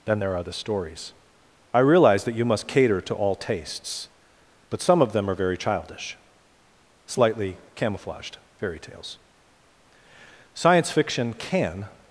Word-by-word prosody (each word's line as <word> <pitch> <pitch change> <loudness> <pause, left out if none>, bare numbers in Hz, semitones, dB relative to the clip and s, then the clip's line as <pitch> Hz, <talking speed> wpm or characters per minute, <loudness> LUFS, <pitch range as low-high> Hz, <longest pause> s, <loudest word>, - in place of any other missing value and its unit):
Then 110 -1 0
there 95 -2 -3
are 90 - -4
the 90 0 -12
stories. 90 - -6 0.6
I 120 - +5
realize 130 - +7
that 120 +1 -4
you 120 +1 -1
must 110 -3 0
cater 125 -9 +3
to - - -6
all 100 -2 -1
tastes, - - -7 0.6
but - - -7
some 180 -1 +5
of 120 -6 +3
them 100 -3 -1
are 95 - -1
very 90 -2 -2
childish, - - -5 0.9
slightly 105 -5 0 0.2
camouflaged - - -6 0.2
fairy - - -6
tales. - - -14 1.3
Science 170 -1 +4
Fiction 130 -6 0
can 110 - -3
110 Hz, 140 wpm, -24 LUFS, 95-130 Hz, 1.3 s, realize